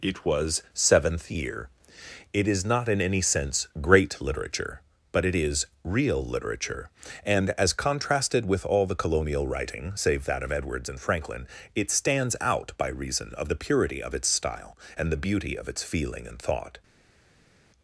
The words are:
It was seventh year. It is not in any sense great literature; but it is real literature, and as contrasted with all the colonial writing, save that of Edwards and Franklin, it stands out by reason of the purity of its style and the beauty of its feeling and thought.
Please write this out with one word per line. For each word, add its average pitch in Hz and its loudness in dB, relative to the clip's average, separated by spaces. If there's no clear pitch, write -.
It 95 -4
was 78 2
seventh 82 4
year. 57 -6
It 101 4
is 95 2
not 120 2
in 101 4
any 92 2
sense - 0
great 92 8
literature; - -4
but 87 4
it 92 2
is 73 0
real 85 0
literature, 60 -6
and 98 2
as 95 4
contrasted 139 0
with 92 2
all 98 4
the 92 -2
colonial 76 0
writing, 65 -6
save 69 0
that 65 -2
of 73 -4
Edwards 65 -6
and 65 -10
Franklin, 67 -4
it 104 0
stands 131 0
out 107 -2
by 69 -2
reason 65 -6
of 76 -6
the 80 -2
purity 76 0
of 60 -8
its 67 -2
style - -4
and 80 0
the 76 -2
beauty 101 -2
of - -8
its - -8
feeling 60 -4
and 58 -14
thought. - -4